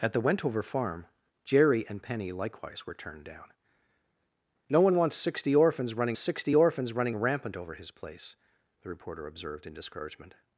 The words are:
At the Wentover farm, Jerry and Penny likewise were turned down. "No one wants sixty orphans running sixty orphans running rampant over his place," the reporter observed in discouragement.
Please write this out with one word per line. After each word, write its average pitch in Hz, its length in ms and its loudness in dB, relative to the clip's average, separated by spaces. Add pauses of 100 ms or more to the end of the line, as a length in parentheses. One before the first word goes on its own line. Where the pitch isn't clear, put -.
At 110 120 0
the 123 60 2
Wentover 120 440 0
farm, 87 420 -4 (400)
Jerry 135 420 4
and 104 140 -10
Penny 107 300 -6
likewise 90 560 -8
were 85 80 -10
turned 78 280 -14
down. 80 280 -16 (1160)
"No 151 140 6
one 185 140 6
wants 165 200 2
sixty - 400 0
orphans 147 380 4
running 117 240 0
sixty - 380 0
orphans 147 380 4
running 120 240 -2
rampant 117 420 -2
over 85 180 -10
his 78 180 -14
place," - 420 -14 (480)
the 92 60 -12
reporter 80 380 -10
observed 76 380 -10
in 78 100 -14
discouragement. 78 600 -12 (240)